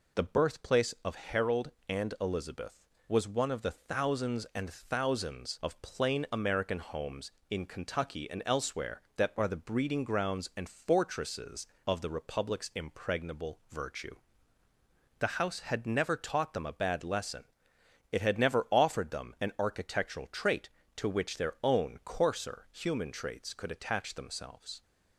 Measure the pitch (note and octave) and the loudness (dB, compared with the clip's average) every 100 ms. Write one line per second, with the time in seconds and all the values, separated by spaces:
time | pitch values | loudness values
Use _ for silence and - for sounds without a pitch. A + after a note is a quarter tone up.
0 | _ - F2 C#3 D3+ - - B2 A#2 - | _ -2 2 4 2 0 4 4 4 -2
1 | F#2+ - - A#2 A#2 A#2+ B2 _ - F#2+ | -6 -6 -2 2 4 2 0 _ -2 0
2 | G#2+ - F#2+ F2 D2+ D2 A1 - _ _ | 0 0 0 0 -2 -8 -10 -12 _ _
3 | - A2 G2 G#2+ C3+ B2 G2 - - C3 | 2 2 2 0 0 0 -2 -4 -6 0
4 | C#3+ C3+ B2 A#2+ - - F#2 - - B2+ | 2 2 0 -2 -4 -6 -6 -10 -4 0
5 | C3+ B2+ E2+ C2 C#2 - D#2+ - - - | 2 2 -2 -6 -10 -4 -4 -4 -16 0
6 | C3 C#3 C#3+ A2+ G2+ G2 F#2+ F2+ - D#2+ | 2 2 0 0 4 2 2 -4 -4 -4
7 | D2 C#2 - _ _ G2+ F2+ - F2 - | -4 -6 -14 _ _ -4 -4 -6 -2 -2
8 | C#3 D#2+ C#2+ F#2+ - C3+ - - B1+ - | -2 -6 -6 -6 2 2 2 -4 -4 -8
9 | _ - G2+ - G#2 F2 - A#2 C#3+ C#3+ | _ 2 2 4 0 0 -2 0 2 0
10 | A#2 G#2+ G2 F#2+ F2 - F2+ - - F3 | 2 2 2 0 -4 -8 -10 -8 4 4
11 | F3 - D#2 - A1+ - - _ - F2+ | 4 -2 -6 -6 -10 -12 -14 _ 0 0
12 | E2+ D#2+ - - G#2 G#2+ - F#2+ D#2+ - | 0 -4 -2 -2 0 -4 -4 -8 -8 -6
13 | - F2 E2 D#2 D#2+ - _ D#2 C2+ - | -2 -2 -2 -6 -6 -8 _ -8 -6 -8
14 | - - _ _ _ _ _ _ _ _ | -12 -14 _ _ _ _ _ _ _ _
15 | _ _ A2+ - F3+ - - A#2+ A#2 A#2+ | _ _ 0 0 -2 -2 -2 -2 2 2
16 | D#3+ D#3 - D3+ D#3 F#2 D2+ D#2 F#2+ F2 | 2 0 0 -2 0 -4 -6 -2 0 0
17 | E2+ G2+ G2 B1+ - _ _ _ _ _ | 0 -2 -2 -10 -14 _ _ _ _ _
18 | _ G2+ G#2+ G#2 C3 B2+ - A2+ D3+ - | _ 2 2 6 6 4 6 6 6 4
19 | D#2+ D2 B1 - G2+ - G#2 - - - | -2 -4 -8 -4 -4 0 -2 -2 -2 -2
20 | F#2 - C2+ - G3+ - - _ _ - | -2 -6 -8 -2 0 0 -4 _ _ -4
21 | G#2+ G2 F#2 - D#2+ - C3 A#2+ D2 A#1 | 0 0 -2 -2 -2 0 4 4 2 -6
22 | - - E3+ - - - - - E3+ C#3+ | -12 2 2 2 -8 -10 -16 -6 -2 -2
23 | D#2 - C#2 B1 - - D#2+ E2+ - G#2+ | -4 -4 -8 -6 -12 -8 -8 -8 -2 -2
24 | - - C2 - B1+ - - - _ _ | -2 -10 -10 -10 -10 -14 -16 -16 _ _
25 | _ | _